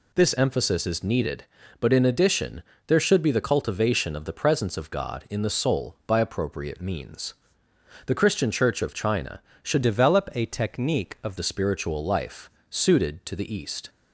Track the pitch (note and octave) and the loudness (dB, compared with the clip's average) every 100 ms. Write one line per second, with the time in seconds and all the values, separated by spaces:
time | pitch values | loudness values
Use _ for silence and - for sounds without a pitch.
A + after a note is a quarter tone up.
0 | _ - F3 - C3+ B2+ - F2+ - E2 | _ 2 2 2 0 0 0 0 0 -4
1 | F#2 B2+ G2 C2+ - _ - _ A#2 B2+ | 0 0 0 -6 -12 _ -20 _ 4 4
2 | B2+ A#2+ F#3+ - B1 - _ _ - D#3+ | 4 4 2 2 -4 -10 _ _ 2 2
3 | - F#3+ D#3 A#2 - C#3+ - F#2+ A2+ A#2+ | 4 4 4 0 2 0 0 0 2 2
4 | - D2+ D2+ - D3 D3+ F#2+ - D#2 D2 | -2 -6 -8 -2 0 0 -2 -6 -8 -8
5 | B1+ C2 - G#2 G#2+ - C3+ F2 - - | -8 -10 -8 -4 -2 0 0 0 -2 -14
6 | - A2+ A2+ - D2+ D2+ C#2+ C#2 F2+ E2 | 0 0 0 -2 -6 -6 -10 -8 -8 -8
7 | C2 - - - _ _ _ _ _ - | -10 -12 -12 -14 _ _ _ _ _ -16
8 | - C3 G#3 - A#2 - B2+ - F2 - | -6 2 2 4 -2 2 2 2 -6 -2
9 | G#2+ G2+ C2 - _ _ - D3 A#2+ G#2 | -2 -2 -4 -14 _ _ -2 0 2 4
10 | C3 F#3+ F#3+ B2 A2+ - A2+ - B2+ D3+ | 4 4 0 -6 -4 -2 -4 -2 -2 -2
11 | F2+ - A2 F#2+ F#2 - G2 F#2+ F#2 D2+ | -4 -8 -10 -6 -6 0 0 0 -2 -4
12 | D#2 F#2+ A#1+ - - _ _ - - D#3+ | -2 -2 -4 -14 -20 _ _ -2 4 4
13 | D#2 D#2 - F2+ G2 G2+ D2 - - _ | 2 -4 -10 -8 -6 -8 -8 -12 -14 _
14 | _ | _